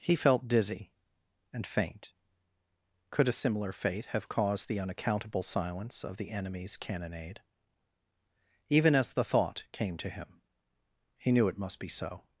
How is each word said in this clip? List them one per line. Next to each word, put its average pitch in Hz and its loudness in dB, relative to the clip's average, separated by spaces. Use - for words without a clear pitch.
He 170 4
felt 131 6
dizzy 107 2
and 117 -6
faint. - -4
Could 135 2
a 127 2
similar 104 -2
fate 95 -4
have - -4
caused 101 0
the 104 -4
unaccountable 98 -2
silence 92 -2
of 92 -8
the 95 -8
enemy's 95 -4
cannonade? 85 -10
Even 151 6
as 131 2
the 123 0
thought 95 2
came 92 -4
to 90 -6
him, - -12
he - 2
knew 120 6
it 95 -2
must 95 -6
be 87 -8
so. 87 -4